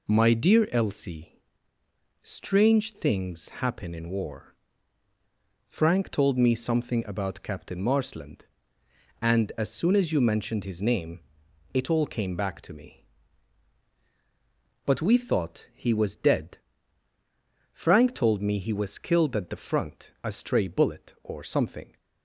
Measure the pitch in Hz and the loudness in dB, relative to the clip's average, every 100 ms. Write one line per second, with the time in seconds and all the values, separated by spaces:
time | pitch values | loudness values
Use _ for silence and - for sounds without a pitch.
0 | - 107 113 113 151 220 214 120 110 - | 2 2 4 4 4 4 4 0 -2 -4
1 | - 80 78 _ _ _ _ _ _ _ | -10 -10 -12 _ _ _ _ _ _ _
2 | _ _ - - - 196 220 220 - - | _ _ -10 -10 0 4 6 4 2 -2
3 | 151 98 92 85 - - 127 - 87 85 | 0 0 -2 -8 -12 -4 -4 -4 -8 -8
4 | 85 95 82 69 - _ _ _ _ _ | -6 -4 -6 -8 -16 _ _ _ _ _
5 | _ _ _ _ _ _ _ - 156 190 | _ _ _ _ _ _ _ 0 2 2
6 | 185 - 139 127 123 117 - 120 - 117 | 0 2 2 4 4 2 0 -2 0 -4
7 | 113 104 98 - - 95 - 90 101 139 | -2 -4 -4 -4 -6 -8 -6 -4 0 -2
8 | 123 80 71 76 - _ _ _ _ _ | -2 -10 -12 -16 -20 _ _ _ _ _
9 | _ _ 117 117 104 - 107 - 170 202 | _ _ 2 2 2 -2 -4 0 2 2
10 | 165 151 120 107 - 110 92 87 107 113 | 2 2 2 0 -2 -4 -4 -2 0 0
11 | 80 85 _ _ _ _ _ 131 131 160 | -4 -12 _ _ _ _ _ -4 0 0
12 | 147 - 95 90 98 - - 76 76 _ | 0 -2 -4 -2 -4 -6 -14 -14 -16 _
13 | _ _ _ _ _ _ _ _ _ _ | _ _ _ _ _ _ _ _ _ _
14 | _ _ _ _ _ _ _ _ - 131 | _ _ _ _ _ _ _ _ -2 0
15 | 165 240 - 101 85 - - _ 123 107 | 2 2 2 -2 -2 -10 -20 _ 0 2
16 | 104 - 143 98 80 - _ _ _ _ | 0 2 2 2 -2 -20 _ _ _ _
17 | _ _ _ _ _ _ _ - - 202 | _ _ _ _ _ _ _ -4 2 4
18 | 247 - 117 104 101 104 92 101 101 - | 4 2 0 2 0 -2 -2 -2 -2 -6
19 | - 170 156 113 92 98 - 151 82 - | 0 0 2 -2 -6 -10 -4 -4 -4 -10
20 | - _ 113 - - 123 95 98 147 78 | -20 _ -8 -6 0 0 0 2 0 0
21 | - _ - 78 - 151 123 - - _ | -18 _ -12 -10 -4 -2 -2 -6 -14 _
22 | _ _ | _ _